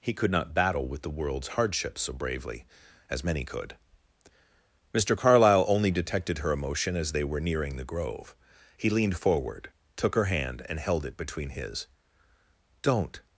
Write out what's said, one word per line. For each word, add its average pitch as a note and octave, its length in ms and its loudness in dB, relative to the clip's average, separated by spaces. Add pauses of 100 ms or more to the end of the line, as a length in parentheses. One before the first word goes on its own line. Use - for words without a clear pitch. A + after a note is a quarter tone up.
He A#2+ 120 -2
could G2+ 180 0
not D#2+ 240 -2
battle F2 320 2
with C#2 160 -6
the - 80 -6
world's D2 380 -4
hardships - 520 -2
so C2+ 120 -4
bravely B1+ 520 -6 (440)
as C2 140 -4
many D#2 220 -2
could. - 300 -8 (1160)
Mister A2+ 220 2
Carlyle A2 520 8
only G2+ 240 4
detected F2 480 -2
her D2+ 120 0
emotion D2 460 -2
as D#2 140 -2
they D2+ 120 0
were D2 160 -2
nearing D2+ 380 -2
the C2 80 -8
Grove. C#2 500 -6 (420)
He A2+ 120 0
leaned G#2 280 2
forward, B1+ 540 0 (260)
took G#2+ 180 0
her G#2+ 100 2
hand, C2 440 -4
and D#2+ 100 -4
held D#2+ 260 0
it C2+ 120 -8
between D2+ 320 -8
his. A1+ 380 -10 (920)
"Don't A2 400 0 (160)